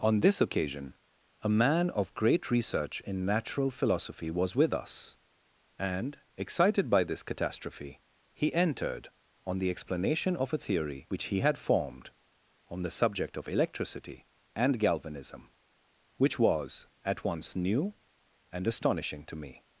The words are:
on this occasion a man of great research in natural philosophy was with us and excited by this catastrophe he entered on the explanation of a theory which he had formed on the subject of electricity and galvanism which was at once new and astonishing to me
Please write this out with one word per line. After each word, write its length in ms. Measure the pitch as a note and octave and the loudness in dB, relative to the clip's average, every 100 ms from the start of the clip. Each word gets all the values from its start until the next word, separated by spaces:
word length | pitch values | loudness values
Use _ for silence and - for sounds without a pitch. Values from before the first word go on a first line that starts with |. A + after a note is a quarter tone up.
on 160 | A2 G#2+ | 4 6
this 240 | F3 G3+ | 4 4
occasion 540 | A2+ G2 D2+ C#2 C#2 - _ _ _ _ | 2 2 0 -4 -10 -12 _ _ _ _
a 60 | G#2+ | 2
man 420 | G#2+ B2 E3 F3 | 4 4 4 0
of 220 | - G2 | 0 -2
great 340 | - A2 D#3+ - | 0 2 2 2
research 520 | A#2+ - E2 D2 - | 0 0 -2 -2 -6
in 220 | - F#2+ | -4 -2
natural 460 | F#2 G#2+ - - C3+ | 0 0 -2 -2 -2
philosophy 580 | - B2 F2 - - D#2+ | 0 0 0 -2 -6 -4
was 260 | E2+ F#2 | 0 0
with 180 | A#2+ D#3 | 2 2
us 440 | C#2+ - - - - _ _ _ _ _ - | 2 -4 -10 -10 -16 _ _ _ _ _ -6
and 420 | F#2+ F#2 B2+ D3 _ - | -2 -2 -4 -8 _ -10
excited 500 | G2+ - F#3 G3+ C#3+ | -6 2 4 4 4
by 160 | G2+ | 4
this 200 | E2+ D#2+ | 4 -2
catastrophe 760 | - - D#2 - - - C#2+ - _ _ _ | -4 -2 -2 -2 -10 -10 -12 -12 _ _ _
he 200 | - D3+ | -4 0
entered 560 | E3 F3 C3+ D2 B1 - _ _ _ | 2 0 0 -4 -4 -10 _ _ _
on 120 | - F#2+ | -6 0
the 140 | F#2 | 0
explanation 640 | F2+ - F2+ G2 D#3+ F#3 | -2 -4 -2 0 0 -2
of 180 | - C3+ | -2 -2
a 40 | D#3 | -2
theory 480 | - F2+ D2+ C#2 - | 0 0 0 -6 -6
which 160 | F#2 | -6
he 140 | - G2 | 0 2
had 180 | C#3+ - | 2 0
formed 540 | - G#2 C#2 B1+ - _ _ _ _ _ _ | 2 2 2 -10 -18 _ _ _ _ _ _
on 120 | F2+ | -6
the 100 | F2 | -4
subject 460 | - A2+ G2+ D#2+ - | 0 0 0 -4 -4
of 120 | - | -4
electricity 760 | G2 E3 - - - - C2 _ _ _ | 0 0 -2 -6 -6 -10 -14 _ _ _
and 240 | - C3 A#2+ | -2 0 4
galvanism 720 | G#2 D#2+ D#2 D2 C2 B1+ - _ _ _ _ _ _ _ | 2 2 -4 -10 -10 -12 -20 _ _ _ _ _ _ _
which 220 | C3+ - | 0 6
was 480 | A2 D#2+ C#2 - - _ | 4 4 -2 -8 -12 _
at 180 | G2 G2 | -4 -2
once 320 | G2+ E2 - | -2 -2 -4
new 380 | F#2 F2+ A2+ G3 - _ _ _ _ _ | -2 2 2 0 -6 _ _ _ _ _
and 160 | F2+ F#2 | -2 -2
astonishing 560 | - C#3+ F2+ - D2 | 2 0 0 -2 -8
to 100 | - | -10
me 280 | D#2+ D2 B1+ _ _ | -10 -10 -14 _ _